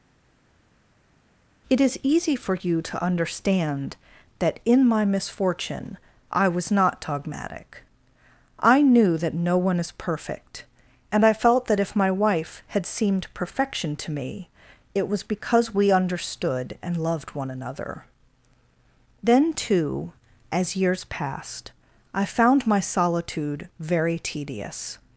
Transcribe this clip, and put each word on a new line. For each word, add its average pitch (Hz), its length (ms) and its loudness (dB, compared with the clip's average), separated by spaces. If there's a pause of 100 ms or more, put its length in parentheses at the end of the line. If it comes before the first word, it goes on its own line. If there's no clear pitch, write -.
(1700)
It 254 140 4
is 269 220 2
easy 294 320 2
for 190 240 -4
you 170 220 0
to - 220 -6
understand 170 920 -2 (440)
that 170 260 0
in 254 200 6
my 214 200 4
misfortune - 920 -2 (360)
I 190 160 4
was 175 220 -2
not 196 320 2
dogmatic. - 840 -10 (760)
I 254 200 6
knew 233 380 6
that 170 160 -2
no 175 240 0
one 180 200 0
is 170 160 -4
perfect, - 720 -8 (460)
and 214 160 4
I 220 60 6
felt 240 340 2
that 202 140 2
if 202 160 -4
my 190 160 2
wife 190 560 0
had 190 180 -2
seemed 196 480 -2
perfection 170 600 -4
to - 160 -8
me 147 360 -8 (460)
it 196 140 0
was 196 140 -2
because 226 520 0
we 202 180 4
understood 170 880 -2
and 170 140 -4
loved 160 380 -4
one 135 160 -6
another. 131 540 -10 (1160)
Then, 269 300 4
too, 160 600 -2 (400)
as 180 240 -2
years 185 280 0
passed - 680 -10 (420)
I 196 100 0
found 240 420 4
my 208 140 4
solitude 170 880 -2 (120)
very 165 380 0
tedious. - 800 -10 (200)